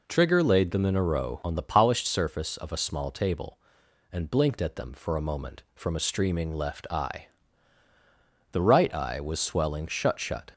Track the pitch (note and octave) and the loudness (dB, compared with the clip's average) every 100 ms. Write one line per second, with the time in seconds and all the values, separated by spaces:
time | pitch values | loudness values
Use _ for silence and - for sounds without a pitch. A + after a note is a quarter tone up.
0 | _ - E3+ F3 D#3 F#2+ F#2 G2 F#2+ F#2+ | _ 2 4 4 6 6 6 2 2 2
1 | F2 D2 C2 - E2+ D#2+ - - A#2 A#2+ | 2 0 -2 -6 -4 -4 4 6 6 2
2 | - - D#2+ - D2+ - D#2+ D#2+ - D2+ | -2 -2 -2 -4 -8 -8 -8 -6 -6 -4
3 | C#2+ - G2 E2+ - _ _ _ _ _ | -6 -2 -2 -2 -8 _ _ _ _ _
4 | _ F2 D#2+ B2+ D3 A#2+ E2 - B1 - | _ -8 -2 2 2 0 -6 -6 -12 -10
5 | - D#2 D2+ D2 C2 - _ _ F2+ D#2 | -4 -4 -2 -6 -8 -14 _ _ -6 -4
6 | - - G2 E2+ D#2+ D#2 C#2+ - - D#2+ | -4 -2 0 0 -4 -4 -4 -6 -6 -6
7 | C2+ - - _ _ _ _ _ _ _ | -6 -8 -16 _ _ _ _ _ _ _
8 | _ _ _ _ _ F2+ F#2 C#3+ F3+ D#2 | _ _ _ _ _ 2 6 6 4 -2
9 | B1+ C2 D2 D#2+ - F2+ D#2 D2+ D#2 - | -6 -6 -6 -4 -2 0 0 -2 -6 -2
10 | C3 - - C2 - | -2 -2 -6 -8 -8